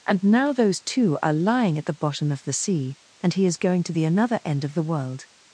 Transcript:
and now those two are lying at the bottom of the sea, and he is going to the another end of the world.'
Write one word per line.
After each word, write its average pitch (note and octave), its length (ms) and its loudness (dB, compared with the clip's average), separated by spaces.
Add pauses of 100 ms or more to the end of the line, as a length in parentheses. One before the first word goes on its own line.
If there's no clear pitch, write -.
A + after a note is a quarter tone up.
and G3 180 2
now A#3+ 280 4
those A3 300 2
two G#3+ 400 0
are D#3 120 2
lying F#3 440 2
at D3+ 80 -6
the E3 80 -4
bottom D3 380 -2
of C#3 120 -6
the C#3 100 -6
sea, C#3 440 -4 (240)
and F3 120 0
he F#3+ 120 2
is F3 120 0
going F3+ 260 0
to E3+ 100 -6
the D#3+ 120 0
another G#3 400 0
end D3 200 -2
of C#3+ 100 -6
the E3 80 -2
world.' C3+ 440 -6 (280)